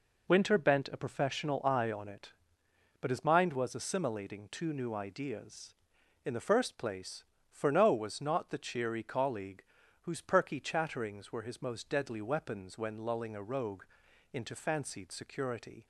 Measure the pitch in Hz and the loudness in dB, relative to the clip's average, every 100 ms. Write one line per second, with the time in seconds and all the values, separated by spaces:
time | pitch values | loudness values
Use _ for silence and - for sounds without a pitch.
0 | _ _ - 180 190 208 143 139 135 139 | _ _ 6 6 8 6 6 4 2 -6
1 | 131 - 135 - 156 139 135 131 113 104 | -6 -2 -2 0 -2 2 2 4 2 0
2 | 104 98 - _ _ _ _ _ _ _ | -6 -12 -18 _ _ _ _ _ _ _
3 | 127 127 151 170 180 131 123 120 - 190 | -4 0 6 6 6 0 -2 -4 -4 -2
4 | 143 107 98 101 104 - 165 143 123 107 | 0 -2 -6 -10 -12 -6 -4 -2 -2 -4
5 | 101 98 139 104 110 - - _ _ _ | -6 -6 -6 -6 -10 -16 -18 _ _ _
6 | _ _ 151 117 - 226 240 - 117 95 | _ _ -6 -6 4 4 4 -4 -4 -4
7 | 92 - _ _ _ - 147 151 214 127 | -10 -14 _ _ _ 0 2 6 6 6
8 | 107 - 147 170 - 147 - 135 117 113 | -2 -4 0 -2 -2 -8 -4 -2 -2 -2
9 | 110 127 135 110 95 92 _ _ _ _ | -4 -2 0 -2 -8 -12 _ _ _ _
10 | - 165 - 185 - 143 - 165 160 131 | -8 -8 4 4 4 -6 -2 0 0 -2
11 | 110 101 98 120 113 117 131 113 - 147 | -4 -6 -8 -6 -6 -6 -6 -6 -2 -2
12 | 139 113 107 151 - 104 92 - 110 107 | -2 -6 -2 -2 -2 -8 -8 -6 -4 -2
13 | 113 117 113 107 101 135 113 98 - - | -2 -2 -4 -8 -4 -2 -2 -6 -14 -20
14 | _ - _ 135 110 123 - 156 131 - | _ -20 _ -8 -6 -6 -2 -2 -4 -10
15 | 92 - - - 131 120 - 113 | -12 -14 -10 -4 -4 -4 -8 -16